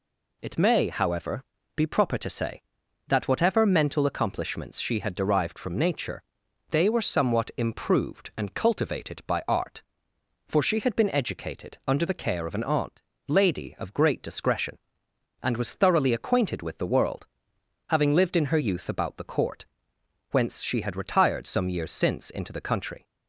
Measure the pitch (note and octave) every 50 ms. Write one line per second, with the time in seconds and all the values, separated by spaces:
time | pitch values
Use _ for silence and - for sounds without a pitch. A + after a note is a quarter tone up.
0 | _ _ _ _ _ _ _ _ - - - - F3 A3+ B3 G3 A#2+ F2 - -
1 | G2+ F2 F2 E2+ - D#2 F2 B2+ - _ _ _ _ _ _ - D#3 D#3 - -
2 | G3+ - - A2 - - - - E2+ C2 - - _ _ _ _ _ _ _ _
3 | _ - C#3 B2+ - - C3 - E3 F#3 - A3+ A3 G#3 F#3 E3 D3 D3 - D3+
4 | C#3 C#3 - - B2 G2+ - - - - - - D2 A1+ - - - - A#2+ G#2
5 | - G#2 F2 - G2 G2 G#2 F#2+ F2 D#2+ - - - F#2 E2+ G#2 D3+ F3+ E3 -
6 | - - C#2 - _ _ _ _ _ _ _ _ _ _ - D3+ F3 G#3 A3+ A#3
7 | G#3 - - D#3+ C3+ B2 A#2 A#2 A2+ - - - A#2 A#2 A2+ - - - F#3 C#3+
8 | F2 A#1+ - - - - _ - G#3 G3 _ - - A#3 A3+ - A2 - - C2
9 | - - D#2 - - - F2+ E2+ - - A#2 F2 - - _ - _ _ _ _
10 | _ _ _ _ _ _ _ _ _ _ - D3+ C#3 - G#3+ A3 - B3 - -
11 | G#3+ G3 - C#3+ B2+ - F2+ - - D#2+ C#2+ - - - - _ _ - C3+ C#3+
12 | E3 D#3+ F#3 - - A#2+ F#2 E2+ E2 E2+ F#2+ G#2 - - D3+ C3 E2 - _ -
13 | _ _ _ _ _ - C#3+ F#3+ G3+ F#3 - - C#2 B1+ - - G2+ F#2+ _ -
14 | D3+ D#3 B2 - - - - - - B2+ A#2 - - - - _ _ _ _ _
15 | _ _ _ _ _ _ _ _ - B2+ A#2+ A2+ A#2+ - - _ G3 F#3 F3 D#3
16 | C3+ C3 A#2 A#2 - - B3 B3 A3+ - A2+ E2 E2 E2 - - F#2 F2+ A#2+ C3
17 | G#2+ C#2 - - - _ _ _ _ _ _ _ _ _ _ _ _ - E3 D3
18 | D3 C#3+ D3 E3 F#3 F3+ - - D3+ B2+ D#3+ D#3 C3+ A2 F2+ F2 - - F#2+ -
19 | F2 D#2 - - - - - - A#2+ - - _ - _ _ _ _ _ _ _
20 | _ _ _ _ _ _ - C3 A#2+ - - - - - - A#2 F#2 G#2+ E2+ F#2+
21 | F#2+ - - F#3+ F#3 B2 E2+ C2 A#1+ - - G#2+ F#2 F#2 F2+ E2+ E2 - - -
22 | - D3+ F2 - - - - - F2+ - - E2+ - - A#2+ G2 - - - -
23 | _ _ _ _ _